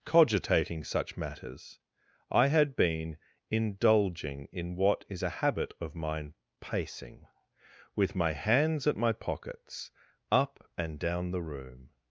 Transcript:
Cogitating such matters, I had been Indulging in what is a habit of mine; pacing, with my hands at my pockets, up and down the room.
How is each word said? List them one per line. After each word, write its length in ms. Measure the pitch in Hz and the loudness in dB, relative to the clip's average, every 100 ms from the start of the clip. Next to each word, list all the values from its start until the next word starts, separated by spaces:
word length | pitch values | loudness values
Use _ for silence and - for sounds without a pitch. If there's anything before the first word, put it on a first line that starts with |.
Cogitating 760 | - 165 143 104 - 90 78 82 | 4 4 6 4 4 2 2 -4
such 320 | 73 87 71 | -2 -4 -4
matters, 640 | - 76 73 62 65 - - _ _ _ _ _ | -6 -6 -6 -12 -12 -16 -20 _ _ _ _ _
I 180 | 113 139 | 2 4
had 280 | 156 147 | 4 2
been 420 | 127 87 80 80 80 _ _ _ | 2 2 2 -4 -8 _ _ _
Indulging 960 | 113 110 98 113 110 101 87 73 69 69 | -2 -2 2 4 6 2 -2 -8 -8 -8
in 240 | 90 87 90 | -6 -4 2
what 260 | 98 - - | 2 2 -4
is 120 | 90 | -4
a 80 | 90 | -4
habit 440 | - 147 104 76 - | 0 -2 0 -6 -4
of 120 | 82 | -8
mine; 400 | 82 78 78 76 - _ _ | -4 -4 -4 -6 -12 _ _
pacing, 640 | - 104 80 - - - - _ _ _ - - - - | -6 -4 -4 -10 -14 -16 -20 _ _ _ -20 -20 -8 0
with 180 | 95 | 0
my 160 | 90 82 | 2 0
hands 560 | 76 104 123 156 160 147 | 0 0 2 2 0 0
at 80 | |
my 160 | - 117 | 2 0
pockets, 800 | 107 - 78 - - _ - - _ _ _ _ | 0 -4 -4 -6 -12 _ -14 -16 _ _ _ _
up 380 | 117 139 _ - - | 2 2 _ -14 -6
and 200 | 82 76 | -6 -2
down 340 | 85 87 90 | -2 -2 -2
the 100 | 90 | -4
room. 500 | 82 69 65 64 65 _ _ | -4 -6 -8 -14 -20 _ _